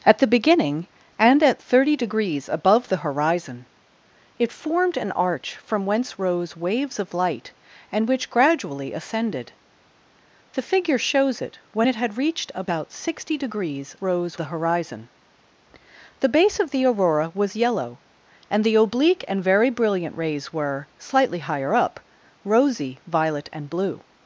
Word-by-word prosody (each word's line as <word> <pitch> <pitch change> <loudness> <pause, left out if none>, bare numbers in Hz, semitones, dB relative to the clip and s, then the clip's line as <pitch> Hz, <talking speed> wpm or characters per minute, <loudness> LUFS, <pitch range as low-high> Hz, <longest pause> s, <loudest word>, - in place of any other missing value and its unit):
At 215 - +8
the 270 - +4
beginning, 225 - +3 0.3
and 255 +8 +7
at 270 -5 +4
thirty 270 +4 +4
degrees 215 - -2
above 195 +10 +3
the 185 -2 -2
horizon, 145 -3 -2 0.7
it 235 -1 +1
formed 345 +3 -1
an 200 - -3
arch 180 -7 -2
from 210 -3 -2
whence 215 +5 -1
rose 175 -3 -2
waves 230 +11 -2
of 200 -4 -5
light, 175 -8 -2 0.4
and 215 +2 0
which 260 0 -1
gradually 240 - +2
ascended. 225 +7 -4 1.0
The 260 - -3
figure 350 -2 +1
shows 270 -1 +1
it - - -9
when 225 +2 +2
it 255 -2 +2
had 235 -2 -3
reached 315 +5 -2
about 175 -5 -4
sixty 320 -1 -5
degrees 185 - -6
rose 175 -3 -2
the 165 - -5
horizon. 165 -7 -3 1.1
The 270 - +3
base 375 - +4
of 365 -9 -1
the 260 -1 +1
aurora 170 -10 +2
was 205 +1 -2
yellow, 220 - -1 0.5
and 210 +1 +2
the 225 0 +3
oblique 255 - +3
and 195 -1 -2
very 200 +7 +5
brilliant 205 - -1
rays 155 -3 -4
were, 145 -2 -4
slightly 265 -10 +1
higher 145 +4 -3
up, 245 - +1 0.5
rosy, 215 - +1
violet, 160 -3 -1
and 150 -2 -10
blue. 180 +1 -3
205 Hz, 150 wpm, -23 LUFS, 165-255 Hz, 1.1 s, At